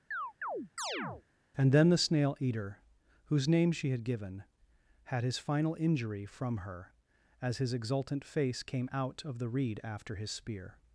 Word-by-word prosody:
And 135 -1 +6
then 155 +4 +10
the 175 - +7
Snail 145 -4 +4
eater, 110 -6 -3 0.5
whose 145 -1 +2
name 170 +1 +6
she 155 -3 -2
had 125 -3 -1
given, 100 -5 -5 0.6
had 125 -2 -2
his 125 -1 0
final 155 +2 0
injury 115 -11 0
from 120 +2 -4
her, 90 -2 -11 0.5
as 125 -2 -2
his 130 -2 0
exultant 135 +3 -2
face 130 -6 -1
came 130 -1 -4
out 135 +2 -3
of 140 -6 -7
the 125 -1 -3
reed 120 -3 -1
after 105 -2 -8
his 105 +1 -6
spear. 100 -6 -8
130 Hz, 155 wpm, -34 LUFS, 110-145 Hz, 0.6 s, then